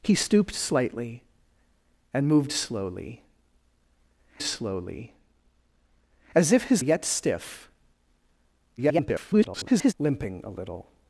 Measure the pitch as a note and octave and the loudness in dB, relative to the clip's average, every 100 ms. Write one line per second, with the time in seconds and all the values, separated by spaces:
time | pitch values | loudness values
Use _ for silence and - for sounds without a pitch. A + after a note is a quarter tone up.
0 | - G3 - G#3 G3+ - - C#3+ B2 A#2 | 2 2 4 2 2 -4 -2 0 0 -4
1 | A#2+ A#2 _ _ _ _ _ _ _ _ | -10 -12 _ _ _ _ _ _ _ _
2 | _ C3 C#3+ D3+ C#3 - - A2+ F#2+ F#2 | _ -2 4 4 2 -6 -4 -4 -4 -6
3 | - A#2 _ _ _ _ _ _ _ _ | -12 -14 _ _ _ _ _ _ _ _
4 | _ _ _ - - - A2+ F#2+ F#2 - | _ _ _ -10 -10 -6 -6 -6 -8 -12
5 | A2+ _ _ _ _ _ _ _ _ _ | -16 _ _ _ _ _ _ _ _ _
6 | _ _ _ E3 D#3+ A#3 - A#3+ B2+ E3 | _ _ _ 2 4 4 4 2 2 0
7 | - - D3 E2+ - - - _ _ _ | 0 -2 -2 -4 -8 -18 -20 _ _ _
8 | _ _ _ _ _ _ _ - C#3 D#3 | _ _ _ _ _ _ _ 0 2 2
9 | C3+ F#2 - G#3 - F2+ - A3+ C4 - | 0 -4 2 4 4 -2 0 2 2 2
10 | D3 C#3 G#2+ F#2 - F#2 F#2 E2+ - _ | -2 0 -4 -8 -10 -10 -10 -12 -14 _